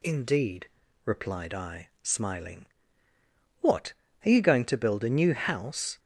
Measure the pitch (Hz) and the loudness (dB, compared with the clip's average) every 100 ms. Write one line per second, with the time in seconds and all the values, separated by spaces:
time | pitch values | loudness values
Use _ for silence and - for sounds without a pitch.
0 | 165 151 120 147 117 90 - _ _ _ | -2 -4 0 0 0 -6 -16 _ _ _
1 | - 104 - 92 82 98 90 85 - _ | -4 -4 -4 -6 -6 -8 -8 -12 -16 _
2 | - - 104 90 85 87 - _ _ _ | -6 -4 -4 -6 -10 -16 -20 _ _ _
3 | _ _ _ _ _ _ 330 - - - | _ _ _ _ _ _ 2 2 -2 -18
4 | _ _ 214 240 175 131 117 123 113 104 | _ _ 4 6 6 4 2 0 0 0
5 | 117 139 175 143 - 127 113 - - - | 0 2 2 2 -2 -4 -6 -8 -8 -10